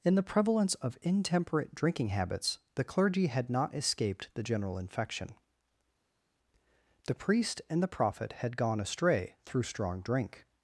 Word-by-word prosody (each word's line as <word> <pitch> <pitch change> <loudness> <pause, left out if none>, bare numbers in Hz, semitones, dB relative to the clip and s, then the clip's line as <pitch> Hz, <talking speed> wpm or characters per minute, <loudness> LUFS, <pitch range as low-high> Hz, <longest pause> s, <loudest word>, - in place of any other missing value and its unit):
In 175 +1 +6
the 195 - +5
prevalence 210 0 +4
of 130 -6 -5
intemperate 175 -4 +1
drinking 150 -5 +1
habits 95 -3 -1 0.2
the - - 0
clergy 190 -1 +3
had 130 -4 -2
not 130 +1 0
escaped 115 -8 0
the 115 - -5
general 100 -5 -2
infection. 95 +1 -5 1.8
"The - - 0
priest 215 +2 +1
and 165 +1 +1
the 185 - -1
prophet - - 0
had 120 -1 -4
gone 115 -3 +1
astray 170 - +1
through 125 -2 -1
strong 90 -4 -4
drink." 120 0 -2
135 Hz, 145 wpm, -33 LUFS, 110-180 Hz, 1.8 s, In